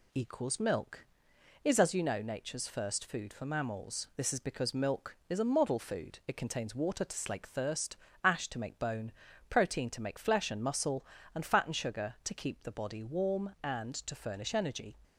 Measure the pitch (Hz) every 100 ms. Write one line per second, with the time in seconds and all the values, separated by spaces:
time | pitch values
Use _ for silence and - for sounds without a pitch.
0 | _ 135 117 - 127 - 226 127 - -
1 | - _ _ _ - - 302 240 175 185
2 | 160 107 110 107 - 123 - - 101 -
3 | - 123 104 - 135 151 131 98 - -
4 | - - 131 135 - - 127 131 135 -
5 | - - _ 185 226 285 269 120 - 95
6 | 85 - - - 120 127 110 123 165 -
7 | 185 - - 98 - - 135 160 - -
8 | - - 185 170 - 120 107 - 117 110
9 | 113 - - - - 247 185 - 120 -
10 | 107 - - 214 - 104 123 - 151 135
11 | - - - 165 - 208 - 156 139 110
12 | 107 - - - 135 - - 117 107 110
13 | 110 165 190 196 196 - 143 123 113 -
14 | - 139 117 98 104 220 175 - 104 -
15 | -